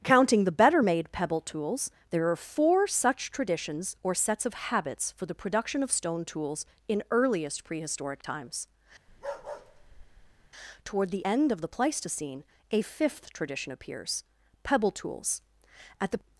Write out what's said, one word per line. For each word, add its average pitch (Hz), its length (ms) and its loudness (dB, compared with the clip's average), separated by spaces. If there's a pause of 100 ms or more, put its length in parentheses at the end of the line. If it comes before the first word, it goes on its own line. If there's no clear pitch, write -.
Counting 254 420 6
the 185 60 2
better 269 300 8
made 170 320 2
pebble 160 300 -2
tools, 156 480 -6 (200)
there 165 200 2
are 170 60 2
four 359 520 4
such - 420 0
traditions 175 720 -4
or 185 120 0
sets - 320 0
of - 80 -2
habits - 580 -4
for - 140 -8
the 170 80 -8
production 214 480 -2
of 254 100 0
stone 170 320 -2
tools 151 420 -6 (220)
in 208 220 0
earliest 226 540 0
prehistoric 151 600 -6
times. 135 460 -8 (2250)
Toward 196 280 -2
the 190 140 -4
end 254 260 2
of 180 100 -2
the 160 80 -6
Pleistocene, 160 760 -4 (260)
a 220 120 2
fifth - 500 -4
tradition 139 400 -6
appears. 127 500 -8 (400)
PEBBLE 220 300 4
TOOLS - 480 -6 (600)
At 196 120 -2
the 202 80 -4 (180)